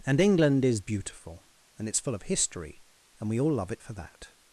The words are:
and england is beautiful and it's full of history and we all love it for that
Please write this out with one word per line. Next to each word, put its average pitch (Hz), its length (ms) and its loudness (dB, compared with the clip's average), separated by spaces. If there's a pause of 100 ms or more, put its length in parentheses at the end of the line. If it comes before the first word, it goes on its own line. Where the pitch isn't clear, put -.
and 139 160 2
england 160 460 6
is 117 160 2
beautiful 98 600 -10 (340)
and 107 100 -8
it's 107 120 -2
full 127 160 -4
of 92 80 -12
history - 580 -6 (380)
and 107 100 -6
we 113 100 -2
all 151 140 0
love 98 180 -4
it 117 120 -10
for - 140 -16
that - 380 -18 (200)